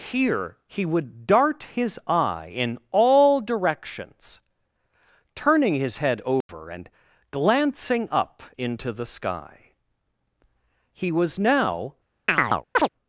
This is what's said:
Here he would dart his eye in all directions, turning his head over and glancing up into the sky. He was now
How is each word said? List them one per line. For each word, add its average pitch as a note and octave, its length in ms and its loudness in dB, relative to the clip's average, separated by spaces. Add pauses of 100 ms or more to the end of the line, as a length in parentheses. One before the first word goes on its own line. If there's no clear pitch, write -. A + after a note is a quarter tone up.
Here E3 480 -2 (100)
he - 160 -6
would D3 440 -4
dart C#4 480 4
his A#3+ 320 -2
eye F#2+ 440 0
in A#2+ 280 -4 (100)
all C#4 500 6
directions, F#3 1000 -6 (960)
turning C#4+ 400 4
his C3 220 -2
head B2+ 280 0
over E2+ 460 -2
and F2+ 180 -12 (400)
glancing A#3 800 0
up - 320 -2 (140)
into A#2+ 380 -6
the A#2 100 -8
sky. - 680 -10 (1160)
He F3+ 200 -4
was E3 260 0
now F#3+ 580 0 (1160)